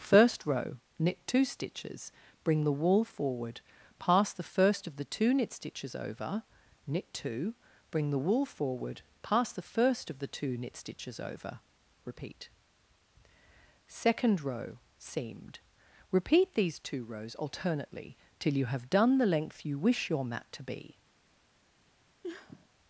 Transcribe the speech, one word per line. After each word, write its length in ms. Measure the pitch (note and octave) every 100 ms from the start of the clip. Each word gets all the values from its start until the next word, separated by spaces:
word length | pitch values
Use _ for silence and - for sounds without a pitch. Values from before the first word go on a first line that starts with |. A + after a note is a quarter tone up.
First 440 | - G3+ A#3+ -
row: 340 | D#3 B2+ - B2+ _ -
Knit 260 | D#3+ -
two 200 | - B3+
stitches, 640 | C4 - - - - - - - - _
bring 220 | - D#3
the 60 | D3+
wool 340 | C#3 E3+ G3
forward, 560 | A3+ - C#3+ B2 A#2 A#2 _ - - _
pass 360 | - F3+ G#3
the 100 | -
first 420 | - - F#3+ G#3
of 120 | - C#3
the 80 |
two 280 | C#3+ - A3+
knit 200 | C4+ A#3
stitches 420 | - C#3 - C3
over, 480 | B2+ A2+ A2 A2 G#3 - _ _ _
knit 280 | - D#3 -
two, 400 | - C3+ A2+ F#3+ A#3 _ _ _
bring 180 | D#3+ D3
the 100 | C#3
wool 260 | D3+ A#3+
forward, 580 | C#4 - C#3 B2+ A#2+ B2 - _
pass 320 | - A3 A#3
the 80 | -
first 480 | - - B3 A#3+ -
of 100 | C3+
the 80 | C#3
two 300 | - C#3 A#2+
knit 180 | B2
stitches 420 | - - - - -
over, 440 | G#2+ - - - _ _ _ _
repeat. 460 | - - - - - _ _ _ _ _ _ _ _ _ _ - - _ _
Second 540 | - A#3 A3+ A#3+ F#3+
row: 380 | C#3 A#2+ G#2 A#2 _ _
Seamed: 600 | - - A#2 G#2 - - _ _ _ - _
repeat 460 | F#3 - E4 F#4+
these 220 | - F3+ -
two 280 | - C3+
rows 280 | A2+ A2 A2+
alternately 840 | - D3+ - F3+ D3+ - - - - _ _
till 180 | D#3
you 100 | C#3
have 240 | A#2+ C3 A#2+
done 280 | F#3+ A#3+ C4
the 80 |
length 400 | A3+ D#3+ D#3 -
you 140 | D3+ C#3+
wish 300 | F#3+ A#3+ -
your 160 | D3+
mat 260 | B2+ A#2 -
to 120 | -
be. 340 | C3 A2+ - - _ _ _ _ _ _ _ _ _ _ _ _ F4 E4+ - - _ _